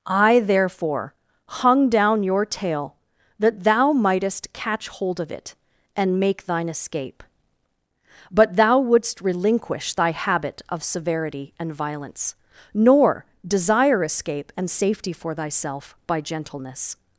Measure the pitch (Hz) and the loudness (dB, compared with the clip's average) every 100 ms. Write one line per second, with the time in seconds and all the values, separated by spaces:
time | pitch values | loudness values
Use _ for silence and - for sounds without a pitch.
0 | - 190 214 247 202 190 185 - 160 139 | -2 2 4 4 4 2 0 -2 -4 -4
1 | 117 _ _ _ _ - 254 262 269 214 | -6 _ _ _ _ 0 4 4 4 4
2 | 208 220 190 190 208 - 185 147 147 _ | 2 2 0 -2 -2 -4 -4 -4 -6 _
3 | _ _ _ _ 214 214 190 214 277 285 | _ _ _ _ 0 2 2 4 4 4
4 | 202 185 190 - - - 226 214 - - | 2 0 -2 -4 -8 -10 -6 -6 -8 -6
5 | 190 175 160 - - - _ _ _ - | -6 -4 -8 -10 -14 -20 _ _ _ -2
6 | 190 185 196 190 - 170 170 156 - 156 | 0 2 0 -2 -4 -4 -4 -6 -6 -6
7 | 131 _ - _ _ _ _ _ _ _ | -8 _ -20 _ _ _ _ _ _ _
8 | _ - - 185 214 180 220 262 247 233 | _ -20 -4 4 4 6 4 4 4 2
9 | 226 - 190 180 190 233 - 117 - - | 2 -4 -4 -2 0 0 -2 -8 -6 -2
10 | 170 156 - 175 147 - - 170 - 180 | -2 -2 -2 -2 -2 -10 -10 -8 -6 -4
11 | 165 160 156 143 139 - 165 147 147 147 | -4 -4 -4 -8 -14 -10 -10 -6 -8 -8
12 | 139 - - - _ - - 208 226 285 | -10 -8 -8 -10 _ -20 -8 2 6 8
13 | 226 - - _ 180 196 175 220 277 220 | 6 2 -10 _ -2 0 2 4 4 2
14 | 156 - - 143 - - 185 - 185 170 | 0 -2 -4 -6 -8 -6 -4 0 0 -2
15 | - 165 165 156 151 - 151 139 - _ | -6 -8 -8 -6 -4 -4 -4 -8 -14 _
16 | - 160 147 160 151 143 131 135 - - | -4 -4 -4 -8 -8 -12 -12 -8 -8 -8
17 | _ | _